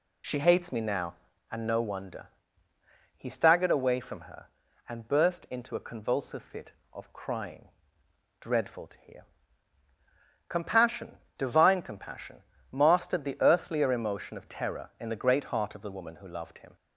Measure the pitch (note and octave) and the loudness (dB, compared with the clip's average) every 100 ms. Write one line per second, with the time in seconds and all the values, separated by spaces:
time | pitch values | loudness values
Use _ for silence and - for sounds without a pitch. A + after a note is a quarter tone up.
0 | _ _ - D3 D#3 F3 F3 A#2+ A2 G2+ | _ _ -6 2 4 4 2 -4 0 -2
1 | E2+ - _ _ _ A2+ A2+ A#2 A2+ G2 | -2 -8 _ _ _ -4 0 0 0 -6
2 | F#2+ - - _ _ _ _ _ _ _ | -8 -12 -14 _ _ _ _ _ _ _
3 | _ _ B2+ - D#3+ F3 F3+ D3 B2+ B2+ | _ _ -10 4 6 6 4 2 2 0
4 | - F#2+ - - - _ _ _ - A#2 | -4 -12 -12 -18 -20 _ _ _ -10 -10
5 | A2 C#3+ F3 F3+ - B2+ A#2 A2 - A2+ | 0 2 2 0 -10 -10 -6 -8 -6 -6
6 | A2 C3 - B2 - - - _ _ - | -2 -2 -2 -12 -10 -14 -14 _ _ -16
7 | - - - A2+ G2+ D2+ - _ _ _ | -14 -12 -6 -6 -6 -12 -20 _ _ _
8 | _ _ _ _ A2+ A#2+ G#2 - E2 - | _ _ _ _ 0 0 0 -10 -14 -16
9 | - - - _ _ _ _ _ _ _ | -20 -20 -20 _ _ _ _ _ _ _
10 | _ _ _ _ _ E3+ E3 A3+ A#3+ - | _ _ _ _ _ -4 2 4 4 0
11 | G2 - _ - C3 C3 E3+ F#3+ F#3 G#2 | -12 -16 _ -6 2 6 6 6 -4 -10
12 | - - - A#2+ _ _ _ C3+ D3+ F3 | -10 -12 -14 -18 _ _ _ 4 6 6
13 | - E3+ C#3 C3 C3 E3+ - D#3 C#3 A#2+ | 2 -2 -2 2 4 4 0 0 2 2
14 | A2 G2+ - G#2 - - A#2 D#2+ - _ | 0 -4 -6 -12 -12 -6 -4 -4 -10 _
15 | A#2 A2 B2+ C#3 - B2 G#2+ G#2 G#2 F#2+ | -8 0 2 2 0 -2 -2 -6 -10 -8
16 | E2 E2 F#2 E2+ E2 - F#2+ F#2+ _ | -10 -12 -10 -10 -10 -14 -20 -20 _